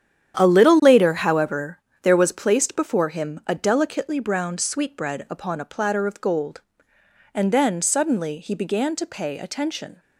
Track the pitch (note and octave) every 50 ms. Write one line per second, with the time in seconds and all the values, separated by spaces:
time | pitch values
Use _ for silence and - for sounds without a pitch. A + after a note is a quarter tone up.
0 | _ _ _ _ _ _ _ - C#4+ F#3 F3+ F#3 A3+ D#4 E4+ D#4 D4 C#4 C4 A3+
1 | F3+ E3 D#3+ E3+ F#3 F3 D#3+ D#3 D#3 D3+ D3 C#3+ D3 D3 F3 _ _ _ _ _
2 | - F3+ F3+ F3 F3+ F3 - - - G#3+ G#3 C4+ - - - - D#4 - - F#3+
3 | E3 D3+ D#3 E3+ D3+ D3+ D3+ D#3+ _ - F3+ - - G#3 A3+ C#4 D#4 D4+ - -
4 | - - D4+ C#4+ A3+ G#3+ G3 F#3 F3+ F3 F3 F3+ - - - C#4+ D4 C4+ _ -
5 | D#3+ C#3+ C#3+ C3+ - _ A#3+ - - F#3+ E3+ D3+ C#3+ _ - - G#3+ G#3 G#3 G3+
6 | G3+ G3+ G3+ - - G3+ F3 D#3 D3 D3 D#3 - _ _ _ _ _ _ _ _
7 | _ _ _ _ _ _ _ G#3+ G3 G3 G#3 C4 C#4+ A#3 F3+ E3+ - - - C#4
8 | D#4 D#4+ B3+ F#3+ E3 D#3 D3+ D#3+ - - G3+ - G3 - G3+ G#3 B3+ D4+ E4 -
9 | E4+ - - - F3 D3 D3 - - - - C#4 D4 D#4+ - - - - - _
10 | _ _ _